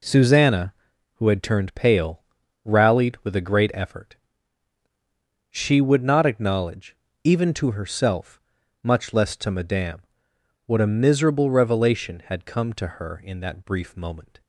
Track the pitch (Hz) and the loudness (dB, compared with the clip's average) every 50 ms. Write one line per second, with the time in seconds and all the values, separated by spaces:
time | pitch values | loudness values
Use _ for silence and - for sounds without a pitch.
0 | - - - 139 131 120 139 147 151 139 110 90 87 95 _ _ _ _ _ _ | -6 2 4 4 6 6 6 6 6 4 2 0 -4 -6 _ _ _ _ _ _
1 | _ _ _ _ 110 107 104 98 - - 113 104 95 92 _ - - 120 113 92 | _ _ _ _ 0 0 0 0 -2 -2 -2 -2 -2 -6 _ 0 2 2 2 2
2 | 82 80 80 _ _ _ _ _ _ _ _ _ _ 110 107 107 107 110 117 123 | 0 -4 -8 _ _ _ _ _ _ _ _ _ _ 2 4 6 6 6 4 2
3 | 123 123 120 - _ 104 92 98 90 92 101 104 107 107 - 95 90 - - - | 0 -2 -4 -6 _ -6 -4 -4 -4 0 2 2 2 2 -2 -6 -8 -8 -10 -20
4 | - _ - _ _ _ _ _ _ _ _ _ _ _ _ _ _ _ _ _ | -20 _ -20 _ _ _ _ _ _ _ _ _ _ _ _ _ _ _ _ _
5 | _ _ _ _ _ _ _ _ _ _ _ - - - 143 143 139 131 139 135 | _ _ _ _ _ _ _ _ _ _ _ -10 -2 2 2 2 4 4 2 2
6 | 123 131 143 156 160 147 117 - 110 98 95 95 90 85 87 98 - - _ _ | 2 0 0 2 2 0 -2 -2 -4 -2 -2 -2 -4 -6 -10 -14 -20 -20 _ _
7 | _ _ _ _ _ 156 180 170 175 175 156 - 151 127 104 104 101 - - - | _ _ _ _ _ 2 2 2 0 -2 -2 -2 -2 -4 -2 -4 -8 -8 -4 -2
8 | 131 117 95 82 - _ _ _ _ _ _ _ _ _ _ _ - 117 123 120 | 0 0 0 -2 -8 _ _ _ _ _ _ _ _ _ _ _ 0 0 0 0
9 | - - - 110 104 - - _ - 107 95 90 87 85 101 95 92 85 82 90 | -2 -2 0 0 0 0 -2 _ -6 -6 -4 -4 -4 -4 -4 -4 -4 -6 -8 -14
10 | _ _ _ _ _ _ _ _ _ _ _ _ _ - 113 110 107 104 104 113 | _ _ _ _ _ _ _ _ _ _ _ _ _ -2 0 0 2 2 2 2
11 | 123 143 147 139 160 156 147 139 143 139 127 127 123 110 117 113 117 117 120 - | 4 2 2 4 2 0 2 0 0 2 2 2 2 2 2 2 2 2 0 0
12 | - - 87 87 - - 95 87 _ - - 120 117 117 110 - 95 85 - - | -4 -14 -14 -16 -10 -8 -10 -8 _ -8 -6 -6 -6 -4 -6 -8 -8 -10 -8 -10
13 | 85 82 85 85 87 95 95 90 90 90 - 92 - - 98 92 85 - _ 92 | -12 -12 -12 -14 -12 -12 -12 -10 -8 -10 -10 -12 -8 -6 -6 -6 -6 -8 _ -10
14 | 87 85 82 78 - _ _ - _ | -10 -10 -10 -12 -16 _ _ -20 _